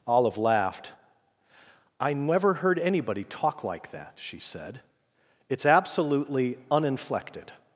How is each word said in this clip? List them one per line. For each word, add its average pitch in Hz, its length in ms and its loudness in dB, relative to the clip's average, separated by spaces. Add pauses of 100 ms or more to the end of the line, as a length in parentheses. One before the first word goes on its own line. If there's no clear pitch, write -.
Olive 120 300 4
laughed. 107 560 0 (1040)
"I 139 140 0
never 165 420 2
heard 180 240 0
anybody 123 440 0
talk - 400 -4
like 87 280 -6
that," 73 240 -14
she - 240 -14
said. 87 420 -12 (680)
"It's 131 180 -4
absolutely 143 920 2 (140)
uninflected." 135 800 -2 (240)